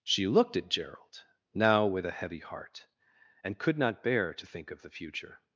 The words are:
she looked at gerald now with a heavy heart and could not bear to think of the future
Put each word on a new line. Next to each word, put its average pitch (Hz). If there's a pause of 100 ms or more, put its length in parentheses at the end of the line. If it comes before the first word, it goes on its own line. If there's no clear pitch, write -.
she -
looked 196
at -
gerald - (280)
now 107
with 92
a 87
heavy 85
heart - (560)
and 98
could 160
not 123
bear 110
to -
think -
of 87
the -
future - (160)